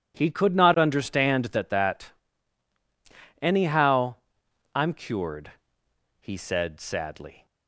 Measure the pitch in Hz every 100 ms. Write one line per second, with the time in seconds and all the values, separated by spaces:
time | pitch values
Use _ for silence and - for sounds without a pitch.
0 | _ - 151 - 196 185 180 170 156 139
1 | 123 143 135 135 120 117 95 98 98 -
2 | - _ _ _ _ _ _ _ _ _
3 | _ - - _ 160 196 175 156 143 131
4 | 123 120 _ _ _ _ _ 139 156 156
5 | - 107 85 76 73 - _ _ _ _
6 | _ _ - 95 - 90 85 76 - 92
7 | 78 76 76 - _ _